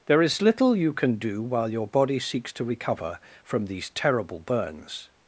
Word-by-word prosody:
There 150 +2 +7
is 165 +3 +3
little 230 +4 +6
you 160 -6 +1
can 125 -4 +1
do 110 0 -4
while 115 -2 -1
your 110 -1 -3
body 135 +3 +2
seeks 125 -2 -4
to - - -5
recover 120 -1 -4 0.2
from 105 - -3
these 95 -3 -7
terrible - - 0
burns." - - -5
125 Hz, 180 wpm, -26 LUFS, 110-155 Hz, 0.2 s, There